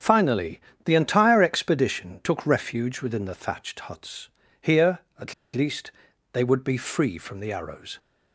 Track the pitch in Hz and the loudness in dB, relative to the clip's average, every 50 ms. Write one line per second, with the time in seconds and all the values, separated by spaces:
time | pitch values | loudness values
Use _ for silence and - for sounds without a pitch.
0 | - - 220 220 196 143 117 98 87 80 - _ _ - _ _ _ - 160 160 | 4 4 4 6 6 4 2 0 -2 -4 -8 _ _ -20 _ _ _ 2 2 2
1 | 160 - - 202 214 233 233 220 185 - - - - - 170 135 135 104 - - | 2 4 4 4 6 6 6 6 4 4 2 -4 -2 -2 0 2 2 -2 -2 -6
2 | 98 90 90 - _ - 165 - - 147 143 - - - - 117 120 127 123 - | -10 -14 -18 -8 _ -4 -4 -2 2 0 0 0 0 -6 -6 -4 -4 -4 -6 -6
3 | 135 123 113 107 101 95 90 - - - 87 - _ - - - - - 85 - | -6 -6 -4 -4 -6 -6 -8 -8 -6 -8 -8 -8 _ -16 -14 -14 -14 -14 -16 -16
4 | - - - - - _ _ _ _ _ _ _ - - 160 156 165 180 180 - | -16 -16 -16 -16 -18 _ _ _ _ _ _ _ 0 2 4 4 4 4 2 -2
5 | _ _ _ - 123 - - _ _ _ - 123 147 147 - - - - _ _ | _ _ _ -18 -16 -16 -16 _ _ _ -4 -2 -2 -2 -4 -10 -14 -16 _ _
6 | _ _ _ _ _ _ - 123 127 123 135 131 131 139 131 120 - - - - | _ _ _ _ _ _ -2 -2 2 2 2 2 2 -4 -4 -4 -6 -6 -2 0
7 | 156 120 87 82 - - 107 98 104 107 101 90 82 76 73 - - - - - | 0 0 -2 -6 -12 -12 -10 -8 -8 -6 -6 -6 -8 -10 -12 -14 -16 -18 -18 -18
8 | _ _ _ _ _ _ | _ _ _ _ _ _